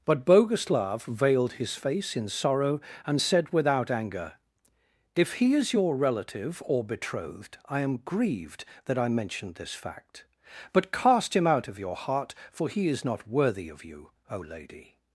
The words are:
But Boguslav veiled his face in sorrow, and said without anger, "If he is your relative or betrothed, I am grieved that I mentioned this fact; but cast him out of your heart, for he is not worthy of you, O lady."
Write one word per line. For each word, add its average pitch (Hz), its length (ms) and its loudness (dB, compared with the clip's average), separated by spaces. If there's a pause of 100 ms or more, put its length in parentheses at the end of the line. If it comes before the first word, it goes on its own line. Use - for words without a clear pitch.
But 127 220 2
Boguslav 175 760 6
veiled 127 500 2
his - 220 -6
face - 400 -4
in 110 120 -4
sorrow, 139 540 0 (240)
and 147 160 0
said 170 320 2
without 139 400 2
anger, 98 440 -4 (800)
"If 175 200 2
he 254 180 4
is 285 200 0
your 180 220 2
relative 127 720 -2
or 123 180 0
betrothed, 101 800 -8
I 139 160 -2
am 135 160 0
grieved 135 680 -4 (220)
that 127 120 0
I 120 100 2
mentioned 104 480 -4
this - 180 -10
fact; - 520 -14 (460)
but - 200 2
cast - 440 2
him 170 120 4
out 139 200 2
of 101 120 -12
your 90 160 -6
heart, 135 400 -4 (160)
for 160 180 -4
he 196 180 0
is 143 180 -2
not 113 240 -4
worthy 104 420 0
of 76 140 -18
you, 76 280 -16 (180)
O 101 100 -8
lady." 78 560 -16 (200)